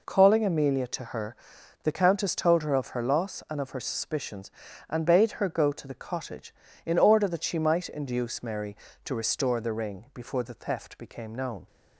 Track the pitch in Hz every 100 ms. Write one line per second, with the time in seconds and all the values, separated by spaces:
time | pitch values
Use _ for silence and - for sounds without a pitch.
0 | - - 196 220 214 160 147 135 127 -
1 | 123 117 107 - - - - _ - -
2 | 180 202 196 - 175 170 151 135 - 127
3 | 120 147 196 - - 147 135 127 - -
4 | - 151 - 101 98 - - - - 160
5 | 160 175 214 - 190 160 147 143 131 -
6 | - 170 - - - _ - - - 170
7 | 196 220 196 170 - 165 156 170 - -
8 | 135 123 120 - 120 107 104 101 - -
9 | - 120 110 - 131 120 113 110 107 98
10 | 117 - 117 131 120 120 - 123 - -
11 | 113 - 110 117 131 101 87 _ _